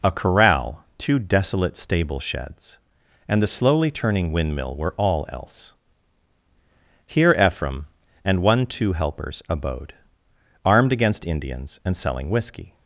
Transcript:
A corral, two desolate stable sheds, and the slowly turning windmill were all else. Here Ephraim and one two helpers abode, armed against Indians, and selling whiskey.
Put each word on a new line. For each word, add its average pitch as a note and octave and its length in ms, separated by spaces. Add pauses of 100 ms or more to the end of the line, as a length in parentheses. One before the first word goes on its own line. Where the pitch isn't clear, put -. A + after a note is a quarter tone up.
A F#2+ 80
corral, F2+ 760 (100)
two C#3+ 220
desolate F#2+ 580
stable D#2 420
sheds, - 600 (480)
and G#2 140
the G#2 60
slowly D3+ 440
turning G2 400
windmill D2 440
were D#2 220
all F2+ 340
else. - 420 (1300)
Here E3 340
Ephraim D2 460 (400)
and F#2+ 160
one A2+ 240
two G#2+ 280
helpers D2+ 540
abode, C#2 460 (720)
armed A#2 260
against A2+ 360
Indians, C#2 580
and F#2 100
selling C2+ 360
whiskey. - 420 (120)